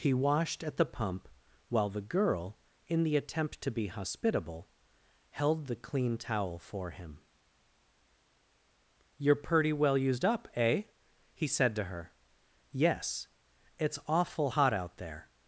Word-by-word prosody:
He 140 -4 +3
washed 145 +6 +1
at 155 - -6
the 170 - +5
pump, 95 -5 -5 0.4
while 105 -4 +2
the 105 +1 -4
girl, 105 - 0 0.3
in 165 0 +2
the 155 -2 +1
attempt 155 +1 -2
to - - -1
be 115 -2 -2
hospitable, 95 - -3 0.6
held 150 0 0
the 120 - -2
clean 120 0 -2
towel 105 -7 -3
for 90 +2 -7
him. 80 -4 -14 2.0
"You're 145 0 +6
pretty 155 +1 +3
well 145 -2 +4
used 130 +2 +1
up, 230 +3 +2
eh?" 120 - +3 0.5
he 160 - -1
said 125 -5 +3
to 105 - -1
her. 85 -3 -10 0.6
"Yes; - - +1 0.5
it's 150 -1 -1
awful 160 -2 +1
hot 135 -2 +4
out 90 -4 -4
there." 80 -7 -11
130 Hz, 140 wpm, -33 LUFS, 100-155 Hz, 2.0 s, You're